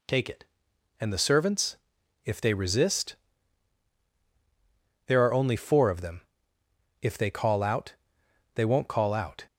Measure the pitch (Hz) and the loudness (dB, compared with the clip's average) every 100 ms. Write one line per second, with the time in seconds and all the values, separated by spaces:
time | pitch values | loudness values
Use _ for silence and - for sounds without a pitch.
0 | - 131 - - - _ _ _ _ _ | 0 -2 -2 -12 -20 _ _ _ _ _
1 | 110 98 - 143 185 202 - - _ _ | -6 -2 2 2 2 -2 -4 -8 _ _
2 | _ _ - 107 117 101 92 104 185 - | _ _ -8 -2 0 0 0 2 0 0
3 | - - _ _ _ _ _ _ _ _ | -6 -12 _ _ _ _ _ _ _ _
4 | _ _ _ _ _ _ _ _ _ _ | _ _ _ _ _ _ _ _ _ _
5 | - 131 120 127 135 117 - 147 117 87 | 2 4 4 2 0 -2 2 4 4 2
6 | 87 90 _ _ _ _ _ _ _ _ | -8 -12 _ _ _ _ _ _ _ _
7 | 113 - 104 - 113 104 101 127 - _ | -6 -2 -4 -2 -2 0 0 -4 -8 _
8 | _ _ _ _ _ - 110 135 135 - | _ _ _ _ _ -2 2 0 0 -2
9 | 104 107 80 - - | 0 -2 -6 -12 -20